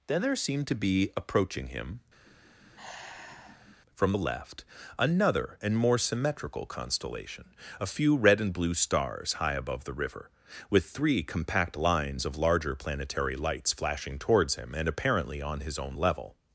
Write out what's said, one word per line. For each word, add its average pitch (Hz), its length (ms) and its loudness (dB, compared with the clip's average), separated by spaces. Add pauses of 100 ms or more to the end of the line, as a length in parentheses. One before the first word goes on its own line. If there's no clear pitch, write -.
Then 165 140 0
there 214 140 0
seemed 139 320 -2
to - 80 0
be 98 400 2
approaching 92 520 0
him, 64 340 -8 (1900)
from 98 200 2
the 101 80 2
left, 64 460 -4 (360)
another 160 600 2
and 104 160 0
more 120 220 4
symmetrical 123 720 -4
constellation - 880 -8 (240)
a 101 80 -2
few 147 280 4
red 104 240 8
and 101 140 0
blue 87 220 2
stars 62 580 0
high 76 200 0
above 67 320 -4
the 69 80 -8
river, - 360 -6 (400)
with 98 160 6
three 135 380 0
compact 85 520 -2
lines 73 480 2
of 69 120 -2
larger 76 400 2
planetary 69 600 -4
lights 73 380 -2
flashing 73 460 -4
towards 95 340 4
him 60 220 -8
and 80 120 0
apparently 76 540 -2
on 73 200 -4
his 73 180 -6
own 67 160 -8
level. 76 420 0 (180)